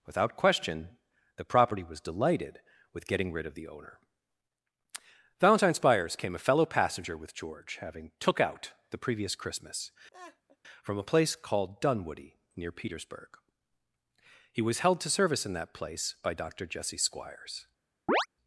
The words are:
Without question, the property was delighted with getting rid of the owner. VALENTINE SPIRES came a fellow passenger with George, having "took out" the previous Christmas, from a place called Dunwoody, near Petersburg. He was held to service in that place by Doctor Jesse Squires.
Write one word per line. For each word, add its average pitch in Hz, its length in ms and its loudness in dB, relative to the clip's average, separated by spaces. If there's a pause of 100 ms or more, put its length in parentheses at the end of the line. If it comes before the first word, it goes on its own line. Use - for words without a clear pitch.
Without - 300 0
question, 87 600 0 (380)
the - 100 -10
property 117 380 4
was 82 180 -12
delighted 101 600 -2 (320)
with - 140 -12
getting 92 240 0
rid 80 140 -4
of 71 100 -10
the 80 120 -12
owner. 76 320 -16 (1400)
VALENTINE 190 340 8
SPIRES 107 420 4
came 92 200 -4
a 85 100 -10
fellow 151 200 6
passenger 90 520 0
with 78 160 -14
George, - 440 -10
having 80 420 -10
"took - 200 2
out" - 340 0 (160)
the - 80 -8
previous 104 380 -2
Christmas, - 560 -8 (920)
from 101 160 -4
a 98 100 -8
place 160 260 4
called 98 460 -2
Dunwoody, 95 560 -2 (180)
near 85 160 -6
Petersburg. - 680 -12 (1120)
He - 100 -4
was 113 180 0
held 180 220 4
to - 80 -6
service 165 360 2
in 101 80 -4
that 82 220 -6
place - 480 -8
by 90 120 0
Doctor 85 320 -8
Jesse 80 300 -8
Squires. - 720 -8 (800)